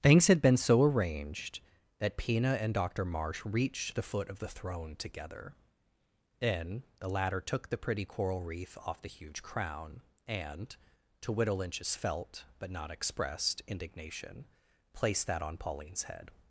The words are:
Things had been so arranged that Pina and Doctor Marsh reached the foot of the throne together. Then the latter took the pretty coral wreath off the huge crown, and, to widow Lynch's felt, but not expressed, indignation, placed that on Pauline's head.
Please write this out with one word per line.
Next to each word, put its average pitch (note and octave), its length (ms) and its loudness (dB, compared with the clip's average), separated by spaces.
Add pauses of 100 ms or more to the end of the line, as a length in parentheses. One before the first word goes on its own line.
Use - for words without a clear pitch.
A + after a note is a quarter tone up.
Things D3+ 260 10
had F3 140 8
been B2+ 160 8
so A#2+ 240 6
arranged E2+ 760 0 (400)
that G#2 180 -2
Pina B2 360 2
and A2 200 0
Doctor F#2+ 320 0
Marsh E2 400 -4
reached A2+ 480 0
the - 80 -2
foot - 280 -4
of G2+ 100 -10
the F#2 80 -6
throne E2+ 480 -6
together. - 580 -10 (840)
Then G2 420 -2 (180)
the F#2+ 100 -6
latter F#2+ 300 0
took - 300 -4
the A#2 80 -2
pretty G2+ 280 -2
coral F#2 360 -2
wreath E2+ 420 -8
off - 200 -8
the E2+ 60 -10
huge - 340 -12
crown, D#2 580 -8 (260)
and, F2 480 -6 (460)
to - 100 -4
widow G#2+ 240 2
Lynch's F#2 400 -2
felt, - 500 -4 (120)
but F#2+ 140 -10
not D#2 180 -6
expressed, - 760 -2
indignation, E2+ 760 -10 (480)
placed - 340 0
that E2 160 -2
on D#2 140 -6
Pauline's D2+ 460 -6
head. G1+ 280 -10 (200)